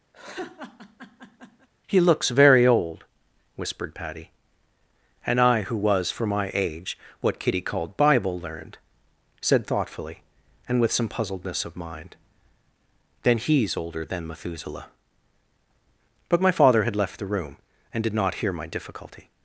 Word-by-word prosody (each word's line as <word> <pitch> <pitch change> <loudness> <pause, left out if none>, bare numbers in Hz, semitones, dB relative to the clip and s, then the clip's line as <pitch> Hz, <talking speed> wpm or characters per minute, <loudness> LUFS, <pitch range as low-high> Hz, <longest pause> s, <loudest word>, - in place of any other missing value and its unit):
"'He 195 - +4
LOOKS 175 -3 +4
very 130 -1 +8
old,' 100 -10 +2 0.5
whispered - - -6
Patty. 80 0 -10 0.9
"And 125 - +1
I, 125 -3 +5
who 110 +4 -4
was, 100 -4 +1
for 115 - -4
my 100 -2 -2
age, 85 -2 -3 0.2
what - - -1
Kitty 90 - -1
called 85 +3 -5
'Bible 125 -11 +3
learned,' 80 -2 -11 0.6
said - - +2
thoughtfully, - - -5 0.5
and 125 0 +1
with 115 - +2
some 115 -2 +1
puzzledness 95 -4 -4
of 85 - -12
mind, 85 -2 -11 1.1
'Then 120 -1 +4
he's 120 -2 +1
older 80 -1 -5
than 85 +1 -7
Methuselah.' 80 +1 -9 1.4
"But 175 +1 +2
my 190 0 +5
father 125 -10 +6
had 120 -2 -2
left 100 -3 -2
the 100 - -6
room, 90 -9 -5 0.4
and 115 - -2
did 110 -1 -2
not 95 -5 0
hear 100 -4 -2
my 85 -3 -7
difficulty. - - -11
100 Hz, 135 wpm, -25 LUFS, 85-120 Hz, 1.4 s, very